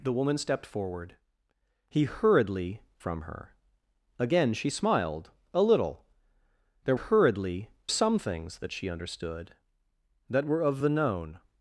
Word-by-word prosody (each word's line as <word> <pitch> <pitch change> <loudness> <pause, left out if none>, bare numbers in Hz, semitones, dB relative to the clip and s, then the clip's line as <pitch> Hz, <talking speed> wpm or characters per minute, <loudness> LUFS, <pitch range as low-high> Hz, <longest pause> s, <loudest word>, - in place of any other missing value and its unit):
The 130 -2 0
woman 140 +4 +1
stepped 145 -2 -2
forward. 90 -3 -7 0.7
He 150 0 +2
hurriedly 100 - +2 0.2
from 85 -3 -6
her... - - -14 0.7
Again 120 -1 +3
she 145 +7 -2
smiled, 90 - 0 0.2
a 180 - +3
little... 215 +1 +3 0.8
There 130 -1 +3
hurriedly 100 - +3 0.2
some 220 -1 +3
things 80 - -7
that - - -8
she 95 - -5
understood, 85 -1 -8 0.8
that 135 +5 +1
were 155 +3 +1
of 140 -2 +1
the 150 - +4
Known. 95 - -1
120 Hz, 130 wpm, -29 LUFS, 90-150 Hz, 0.8 s, the